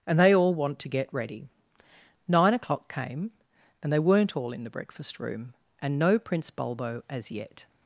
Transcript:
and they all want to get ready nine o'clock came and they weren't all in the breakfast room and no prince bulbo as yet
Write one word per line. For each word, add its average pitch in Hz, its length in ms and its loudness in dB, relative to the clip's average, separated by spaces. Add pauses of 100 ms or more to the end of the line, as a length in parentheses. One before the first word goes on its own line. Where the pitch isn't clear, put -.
and 160 140 2
they 190 140 8
all 180 200 6
want 147 260 -2
to 139 100 -10
get 131 240 -2
ready 117 340 -8 (800)
nine 175 260 6
o'clock - 380 -4
came 143 400 -8 (520)
and 147 80 -2
they 151 80 2
weren't 190 360 2
all 123 160 -4
in 120 120 -10
the 113 60 -10
breakfast - 500 -12
room 117 340 -8 (280)
and 143 160 -2
no 185 220 4
prince 165 320 -4
bulbo 120 580 -6
as 131 220 -10
yet - 340 -12 (200)